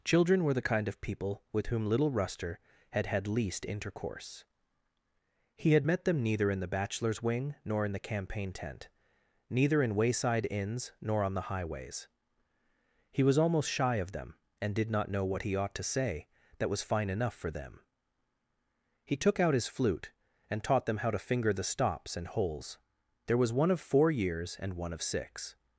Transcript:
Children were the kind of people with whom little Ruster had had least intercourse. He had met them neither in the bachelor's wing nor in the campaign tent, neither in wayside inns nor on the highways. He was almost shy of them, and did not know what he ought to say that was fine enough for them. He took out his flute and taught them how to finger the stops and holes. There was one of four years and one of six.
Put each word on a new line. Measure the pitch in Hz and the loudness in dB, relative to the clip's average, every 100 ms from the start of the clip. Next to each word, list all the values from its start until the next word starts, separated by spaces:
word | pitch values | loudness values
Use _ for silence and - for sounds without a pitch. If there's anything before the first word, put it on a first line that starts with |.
Children | - 165 175 190 | 4 4 6 4
were | 156 | 4
the | 127 | 0
kind | - 110 107 | 0 0 0
of | - | -4
people | - 98 98 101 _ | -8 -4 -4 -6 _
with | 107 - | -2 0
whom | 117 | 0
little | 107 117 151 | 2 2 2
Ruster | 120 90 - 87 85 _ _ _ | 2 -2 -4 -8 -8 _ _ _
had | 107 | -4
had | 101 104 101 | 0 -2 0
least | 113 101 - | 0 0 -4
intercourse. | - 104 101 - - - - - - _ _ _ _ _ _ _ _ _ _ | -6 -6 -8 -8 -8 -8 -14 -18 -20 _ _ _ _ _ _ _ _ _ _
He | - 165 | -2 4
had | 151 143 | 4 4
met | 180 - | 0 0
them | 160 | 2
neither | 113 107 101 | 2 4 2
in | 98 | 2
the | 87 | -2
bachelor's | 95 101 - 113 107 | -2 -2 -2 -2 0
wing | 117 120 143 143 - | -2 -2 -4 -8 -2
nor | 107 | 0
in | 104 | 0
the | 98 | -4
campaign | - 107 95 107 98 | -4 -6 -4 -6 -6
tent, | - 76 60 - _ _ _ _ _ _ | -8 -10 -12 -18 _ _ _ _ _ _
neither | 117 139 151 | 0 4 4
in | 123 101 | 2 2
wayside | 117 120 123 117 110 | 2 2 2 0 0
inns | 101 98 120 - _ | -2 -2 -4 -8 _
nor | 110 107 | -2 0
on | 98 | 0
the | 95 - | -2 -4
highways. | 95 85 71 64 - - _ _ _ _ _ _ _ _ _ _ | -4 -4 -8 -8 -12 -14 _ _ _ _ _ _ _ _ _ _
He | - | 2
was | 135 135 | 4 6
almost | 165 165 - | 4 2 0
shy | - 127 117 | 0 0 0
of | 92 | -2
them, | 73 62 - _ _ | -6 -10 -16 _ _
and | 104 104 | -2 0
did | 110 | 0
not | 107 - | 0 0
know | 98 95 | -2 0
what | 95 | -2
he | 107 95 | 0 0
ought | 101 - | -2 -4
to | |
say | - 135 127 76 - _ _ - | -4 -2 -2 -4 -10 _ _ -4
that | 101 | -2
was | 101 | -2
fine | - 110 101 | 0 0 0
enough | 95 120 | 0 -2
for | - 85 | -4 -8
them. | 73 64 50 _ _ _ _ _ _ _ _ _ _ _ _ - | -6 -12 -16 _ _ _ _ _ _ _ _ _ _ _ _ -6
He | 139 | 2
took | 202 202 | 2 4
out | 175 | 4
his | 135 - | 4 0
flute | - 123 85 - _ _ _ _ | 0 2 2 -6 _ _ _ _
and | 107 | -6
taught | - 131 - | 2 2 2
them | 107 | -2
how | 117 | -2
to | 104 | -4
finger | - 123 113 | -2 0 2
the | 95 | 0
stops | 92 - 120 76 - - | -2 0 0 -2 -8 -8
and | 85 | -4
holes. | - 92 73 - - _ _ _ _ - | -2 -2 -2 -10 -16 _ _ _ _ 0
There | 120 | 2
was | 120 | 2
one | 120 170 | 2 2
of | 175 | 0
four | - 139 160 | 2 4 4
years | 143 92 82 87 - | 2 0 -2 -6 -6
and | 98 87 | -6 -4
one | 85 | -6
of | 82 | -4
six. | - 80 - - - - _ | -4 -4 -6 -12 -14 -16 _